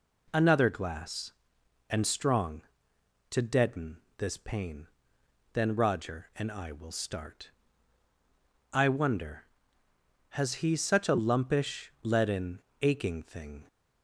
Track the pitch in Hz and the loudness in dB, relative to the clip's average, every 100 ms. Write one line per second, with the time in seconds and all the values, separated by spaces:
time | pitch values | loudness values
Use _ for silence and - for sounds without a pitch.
0 | _ _ _ 156 165 151 120 - 90 78 | _ _ _ 4 6 8 6 4 -6 -6
1 | 82 - - _ _ _ _ _ _ 110 | -8 -10 -10 _ _ _ _ _ _ 0
2 | 107 - 143 120 85 78 - _ _ _ | 0 0 2 2 0 -6 -16 _ _ _
3 | _ _ _ - 117 127 117 95 80 82 | _ _ _ -2 2 2 2 0 -10 -12
4 | _ - 98 - - 110 90 73 78 _ | _ -6 -6 -6 -6 -6 -6 -10 -16 _
5 | _ _ _ _ _ - 110 110 110 92 | _ _ _ _ _ -2 0 2 2 0
6 | - 82 - - 110 104 82 76 82 - | -6 -12 -14 -8 -8 -6 -10 -10 -10 -10
7 | - 90 73 _ - _ _ _ _ _ | -8 -8 -10 _ -20 _ _ _ _ _
8 | _ _ _ _ _ _ _ 135 139 135 | _ _ _ _ _ _ _ 2 2 4
9 | 147 101 80 76 _ _ _ _ _ _ | 2 0 -4 -12 _ _ _ _ _ _
10 | _ _ _ - 135 - 160 160 - 202 | _ _ _ -4 -4 -2 0 0 2 2
11 | - 127 110 120 127 143 139 - - _ | 2 2 2 0 2 0 -2 -8 -16 _
12 | 113 113 107 98 92 90 _ _ 143 139 | 0 2 2 0 -4 -8 _ _ 0 0
13 | 98 80 - 87 76 73 76 _ _ _ | -4 -6 -10 -14 -14 -16 -18 _ _ _